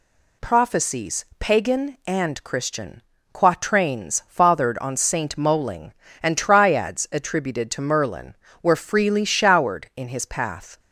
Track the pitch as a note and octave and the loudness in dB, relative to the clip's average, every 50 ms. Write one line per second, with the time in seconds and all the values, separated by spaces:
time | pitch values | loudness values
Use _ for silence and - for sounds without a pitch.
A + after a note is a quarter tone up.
0 | _ _ _ _ _ _ _ _ - - A#3+ A#3+ A#3+ - - E3+ - - - B2 | _ _ _ _ _ _ _ _ -4 2 2 2 2 2 0 -2 -2 -2 -6 -8
1 | G#2 F2 - - - _ - _ - - G#3+ A3 G3+ B3 B3+ C4 C#4 C#4+ B3+ _ | -8 -8 -8 -10 -10 _ -12 _ 0 2 2 2 2 2 -2 -2 -2 -6 -10 _
2 | _ - F#3+ F#3+ F3+ D#3+ C#3 - _ - - B2+ - - - - G#2 D#2 - A#2 | _ -4 -2 -2 -2 -2 -4 -8 _ -6 -6 -6 -6 -6 -8 -10 -12 -12 -14 -20
3 | _ _ _ _ _ _ _ - G3+ F3+ E3+ - - - A3 G3+ F#3 D3 C3 A2+ | _ _ _ _ _ _ _ 4 4 4 4 2 -4 0 2 2 2 0 -2 -6
4 | F#2+ D2 - - - _ _ - F3 F3 E3+ D#3+ C3+ A#2+ A#2 - - C3+ C3+ - | -8 -6 -6 -6 -8 _ _ 4 4 4 6 4 0 -2 -2 -4 -6 -6 -4 -2
5 | - - - E3 D#3 C#3+ - D3+ D3 D3+ D#3 D#3 C#3+ A#2 F#2 D#2+ D#2 - _ _ | -2 -2 -2 -4 -4 -6 -6 -2 0 2 2 2 0 -6 -8 -10 -14 -18 _ _
6 | _ - - - - D#3+ E3 - - - G3+ G3+ G3+ G3 D#3 A#2+ F#2+ E2 - - | _ -20 -16 -4 -4 -2 -2 -2 4 6 6 6 6 6 4 2 -2 -4 -6 -8
7 | - - - D3 - - - D#3 C#3 C3 A2+ B2 A#2 A#2 - - C#3 C#3+ D3+ D#3 | -8 -6 -6 -6 -6 -4 -6 -4 -4 -4 -6 -6 -6 -6 -6 -6 -2 0 0 0
8 | C#3+ A#2+ F2+ C2 B1 B1+ - _ _ _ - _ - E3+ D#3+ - - - - G#3+ | 0 -2 -4 -10 -14 -16 -20 _ _ _ -20 _ 2 2 2 2 0 -2 0 2
9 | G#3 G#3 G#3 G#3 G#3+ - - - G#3+ G3+ F3+ E3+ C#3 A2 F#2+ D#2+ - _ _ - | 2 2 2 0 0 0 0 2 4 6 6 6 4 0 -4 -8 -12 _ _ -12
10 | C3 A#2+ C3 B2 - _ - - B2 G#2+ E2+ F#2+ - - - _ _ _ | -12 -10 -8 -8 -8 _ -6 -6 -6 -6 -6 -12 -16 -20 -20 _ _ _